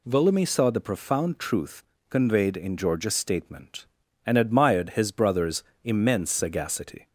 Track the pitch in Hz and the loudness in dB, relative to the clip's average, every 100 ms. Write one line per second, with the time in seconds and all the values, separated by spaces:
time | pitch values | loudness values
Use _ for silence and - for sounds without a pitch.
0 | 123 135 175 196 180 - 127 113 - 95 | 0 2 4 2 0 2 2 2 -4 -8
1 | - 135 170 165 - 104 71 - _ _ | -2 -2 -2 -4 -2 -2 -2 -12 _ _
2 | _ 135 123 107 98 92 95 92 95 82 | _ 0 2 4 2 -2 -6 -2 -2 -2
3 | 107 - - 87 - 73 - - - _ | -2 -4 -2 -4 -4 -20 -16 -18 -18 _
4 | _ _ - 120 110 120 143 92 87 - | _ _ 2 2 4 4 4 2 -2 -2
5 | 107 - 104 92 82 78 _ _ 120 107 | -4 0 0 2 -2 -4 _ _ -4 0
6 | 113 113 82 - 85 80 73 - - - | 2 0 -2 -4 -4 -4 -6 -8 -10 -16
7 | _ | _